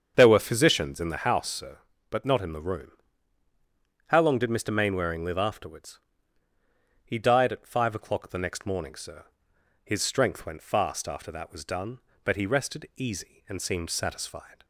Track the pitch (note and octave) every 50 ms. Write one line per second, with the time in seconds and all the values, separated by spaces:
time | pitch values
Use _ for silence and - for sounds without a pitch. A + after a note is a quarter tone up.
0 | _ _ _ - B2+ A#2 G#2+ G2 - - A#2+ A2 C#3+ E3 - - D#2+ C#2 C#2 -
1 | F2 E2+ D#2 D2 - B2 A2+ E2 - - - - - C2 C#2 _ _ _ _ _
2 | _ _ - A2 - C3 C#3 A#2 F#2+ E2+ D#2+ D2+ D#2 F2+ F#2 D#2 B1+ A#1 - _
3 | _ _ _ _ _ _ _ _ _ _ _ _ _ _ _ _ _ _ _ _
4 | _ _ - E3 E3 D#3 C#3 A#2 B2 A2+ A#2 G#2+ - - G#2+ G#2+ G#2 G2+ F#2+ F#2
5 | F2 E2+ E2 E2 E2 F2 F2 F2+ G2+ G#2+ - - - E2+ D#2+ D#2 _ - - _
6 | _ _ _ _ _ _ _ _ _ _ _ _ _ _ _ _ _ _ _ _
7 | _ _ A#2+ A2+ G#2 A#2+ A#2+ B2+ B2+ A#2+ A2 - - - - A#2+ A#2 A#2 G#2+ G#2+
8 | - - G#2+ F#2+ - - - F2+ F2+ F2 - - - F#2+ F#2+ F2+ D#2+ D#2 - -
9 | - - D#2+ D#2 - _ _ _ _ _ _ _ _ _ _ _ _ - G#2+ F#2+
10 | - - - - C3 G2+ D#2+ - - E2+ D#2+ D2+ - - - G#2+ F#2+ D2+ C#2+ -
11 | - - D2 D2+ - - D#2+ D#2+ E2+ - - D#2+ D2+ - F#2 F2+ F#2+ A2 B2+ B2+
12 | _ _ _ _ _ - G2 G2+ G2+ F#2+ C3 C#3 - - - D#3 - - _ -
13 | C3+ B2 G2+ F2 - _ _ _ _ - G2+ F2 - - G2 F2 E2 D#2+ - -
14 | - F2 - - - - - D2+ - - - _ -